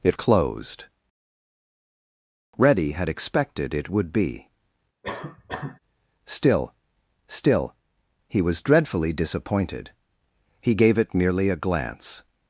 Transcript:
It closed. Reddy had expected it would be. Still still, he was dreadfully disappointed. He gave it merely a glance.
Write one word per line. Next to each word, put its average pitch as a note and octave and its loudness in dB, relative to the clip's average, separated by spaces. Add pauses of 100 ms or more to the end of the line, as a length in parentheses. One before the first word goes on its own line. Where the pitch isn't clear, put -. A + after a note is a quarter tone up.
It F2+ 0
closed. C#2+ -2 (1700)
Reddy G2+ 4
had E2 -4
expected D#2 -4
it D2 -4
would F2+ -2
be. D#2+ -2 (1800)
Still G2 0 (540)
still, F#2+ 0 (540)
he G2+ 0
was E2+ 0
dreadfully B2 2
disappointed. E2 -4 (680)
He A#2+ 2
gave A2 6
it - -2
merely F#2 2
a F#2 0
glance. D2+ -6 (260)